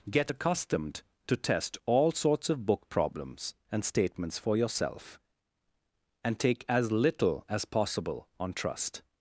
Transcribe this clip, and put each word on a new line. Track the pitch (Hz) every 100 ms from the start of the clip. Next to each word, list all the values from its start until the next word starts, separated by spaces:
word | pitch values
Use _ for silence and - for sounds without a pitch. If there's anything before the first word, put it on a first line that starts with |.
| -
Get | 147 147
accustomed | 139 165 175 - 82 78 - _ _ -
to |
test | 123 - 90 - -
all | - 123 156
sorts | - 151 147 -
of | 147
book | 104 101 _
problems | - 76 78 65 64 - - _
and | 110
statements | - - 92 - 85 -
for | 117
yourself, | 107 117 - 71 - - - _ _ _ _ _ _ _ _ _ _
and | 120 110
take | 127 117 -
as | 123 117
little | 110 147 - 98 71 -
as | 107
possible | - 113 101 - 85 64 - _
on | 92
trust. | 95 85 - - - _ _